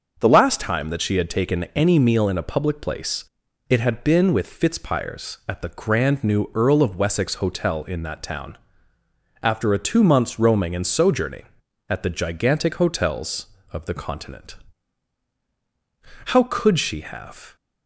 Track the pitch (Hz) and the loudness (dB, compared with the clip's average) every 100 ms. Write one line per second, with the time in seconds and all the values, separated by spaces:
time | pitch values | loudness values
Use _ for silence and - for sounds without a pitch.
0 | _ _ 113 156 233 - - 82 78 85 | _ _ 6 6 6 0 -4 -4 -4 -6
1 | - 95 85 - 90 87 85 - 165 170 | -2 0 0 -2 -2 -2 -2 0 4 6
2 | 120 113 104 92 - 143 147 147 - - | 6 4 2 0 -2 -2 -2 -2 -6 -6
3 | - - - _ _ _ _ 123 120 113 | -6 -8 -12 _ _ _ _ 2 2 0
4 | 147 165 190 120 - - 165 - - 82 | 2 4 4 2 -2 -2 -2 -2 -6 -6
5 | - - - - - - 87 - - 110 | -6 -12 -14 -12 -10 -8 -10 -8 -2 2
6 | 135 139 107 104 104 110 120 147 131 90 | 2 0 2 0 0 0 2 4 2 0
7 | 101 - 92 - 92 - 98 80 76 90 | -2 -2 -4 -2 -4 -2 -4 -4 -6 -6
8 | 80 76 - 73 67 - _ _ _ _ | -6 -10 -10 -10 -10 -18 _ _ _ _
9 | _ _ _ _ 113 110 110 101 - 226 | _ _ _ _ -2 0 0 0 0 2
10 | 196 139 117 - 113 110 85 90 90 - | 6 4 2 2 2 4 0 -4 -4 2
11 | 180 147 78 53 - _ _ _ _ 98 | 2 2 -6 -8 -18 _ _ _ _ -4
12 | 92 82 85 82 120 151 - - 175 - | -4 -4 -6 -2 0 0 -2 0 -2 0
13 | 85 64 67 - - - _ 80 - 85 | -2 -2 -8 -10 -12 -20 _ -10 -6 -8
14 | - 73 - 65 - - - _ _ _ | -8 -10 -10 -16 -18 -20 -20 _ _ _
15 | _ _ _ _ _ _ _ _ _ _ | _ _ _ _ _ _ _ _ _ _
16 | - - - 254 247 - 214 175 - 76 | -20 -16 2 2 2 2 2 2 -2 -8
17 | - - - - - _ _ _ | -10 -16 -16 -20 -20 _ _ _